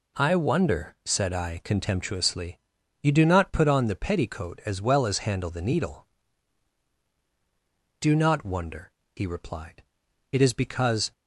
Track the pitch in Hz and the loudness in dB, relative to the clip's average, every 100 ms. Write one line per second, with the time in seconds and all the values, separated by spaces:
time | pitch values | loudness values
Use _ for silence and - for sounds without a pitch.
0 | _ - 143 180 139 147 175 80 71 _ | _ -2 2 2 2 2 2 0 -4 _
1 | - - 95 90 85 85 - 104 - 92 | -6 -2 -2 -2 -4 -8 -2 0 0 -2
2 | - 95 - - 87 - _ _ _ _ | -4 -4 -2 -4 -10 -12 _ _ _ _
3 | 143 147 160 185 185 - 151 135 117 95 | 2 4 6 6 4 2 2 4 2 -2
4 | - 202 113 - 87 - - 95 107 139 | -2 -2 -2 -4 -10 -8 -6 -4 2 2
5 | 117 95 110 98 87 85 95 165 92 - | 2 -2 -2 -4 -4 -4 -2 -2 -2 -10
6 | _ _ _ _ _ _ _ _ _ _ | _ _ _ _ _ _ _ _ _ _
7 | _ _ _ _ _ _ _ _ _ _ | _ _ _ _ _ _ _ _ _ _
8 | 151 151 160 151 98 92 85 80 - _ | 2 4 2 0 -2 -6 -6 -12 -16 _
9 | _ - 95 85 - 82 80 - _ _ | _ -8 -6 -6 -8 -12 -12 -20 _ _
10 | _ _ _ 127 135 117 127 - 123 110 | _ _ _ 2 2 2 -4 -2 0 0
11 | - _ | -4 _